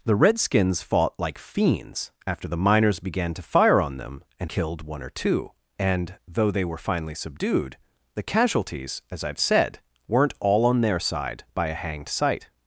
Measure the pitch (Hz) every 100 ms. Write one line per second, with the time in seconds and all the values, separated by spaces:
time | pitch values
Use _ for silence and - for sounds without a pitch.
0 | - 104 180 226 - 113 92 90 - 92
1 | 82 - 82 - - - 208 82 55 -
2 | - _ - - 85 82 98 107 110 95
3 | 92 87 85 80 - 165 220 120 76 67
4 | 57 67 _ _ 87 - 80 80 78 73
5 | 64 - 208 123 60 _ _ - 95 92
6 | 87 - - 85 107 98 90 80 - 87
7 | 78 78 78 71 214 165 67 - _ _
8 | _ - - 214 240 117 95 73 65 -
9 | _ 85 76 73 - 214 - - _ _
10 | - 120 147 - 101 104 120 123 113 90
11 | - 78 65 58 - - 82 78 82 76
12 | 73 - 147 - - _